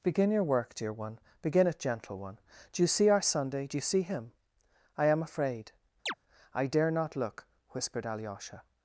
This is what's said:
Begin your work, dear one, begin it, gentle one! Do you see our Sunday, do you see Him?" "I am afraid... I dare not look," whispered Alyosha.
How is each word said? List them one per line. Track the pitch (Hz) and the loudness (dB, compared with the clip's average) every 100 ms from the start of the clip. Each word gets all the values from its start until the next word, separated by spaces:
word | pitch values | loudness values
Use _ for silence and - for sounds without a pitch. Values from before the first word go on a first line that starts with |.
Begin | 185 180 196 | 0 2 2
your | 214 | 2
work, | 170 127 113 | 4 2 0
dear | - 110 | -6 -6
one, | 107 110 113 _ _ | -4 -8 -10 _ _
begin | 160 180 180 | 2 4 4
it, | 160 | 2
gentle | 139 113 - 95 | -4 -4 -6 -10
one! | 98 101 _ - - | -10 -12 _ -20 -10
Do | - | 0
you | 175 | 2
see | - 208 | 4 4
our | 202 | 4
Sunday, | - 156 135 139 139 | 2 0 -2 -4 -4
do | 143 | -4
you | |
see | - 190 | -2 -2
Him?" | 180 160 117 _ _ _ _ _ _ - | -2 -8 -10 _ _ _ _ _ _ 0
"I | |
am | 151 156 | 2 2
afraid... | 160 - 139 117 110 _ _ _ - - _ _ _ | 0 -2 -2 -4 -12 _ _ _ -12 -12 _ _ _
I | 123 135 | -4 2
dare | 156 160 | 2 2
not | 160 160 | 0 -2
look," | 147 113 - _ _ _ | -4 -4 -6 _ _ _
whispered | 131 - 120 113 | -8 -6 -6 -6
Alyosha. | 110 110 98 - - _ _ | -8 -8 -10 -14 -18 _ _